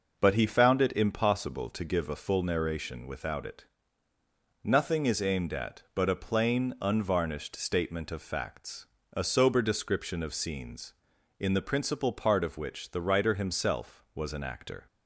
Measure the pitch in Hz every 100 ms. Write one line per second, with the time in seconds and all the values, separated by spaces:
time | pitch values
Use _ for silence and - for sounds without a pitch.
0 | _ _ 98 104 107 - 123 135 131 -
1 | 104 - 107 101 80 65 60 - 82 87
2 | 76 71 - 95 90 82 80 78 - 62
3 | 64 65 82 76 57 - _ _ _ _
4 | _ _ _ _ _ _ 101 131 - 160
5 | 139 104 95 95 82 73 55 - _ -
6 | 92 90 - 113 117 123 127 123 98 110
7 | 95 90 82 76 - - - 92 85 85
8 | 78 80 - 73 58 - - - - _
9 | _ - 90 - 131 123 110 101 - 98
10 | - 87 80 - 85 71 62 80 - _
11 | _ _ _ _ 98 98 - 139 143 147
12 | 127 - 110 101 82 76 71 - - 90
13 | 87 98 104 101 98 - 107 64 - -
14 | _ - 76 73 67 60 - 50 _ _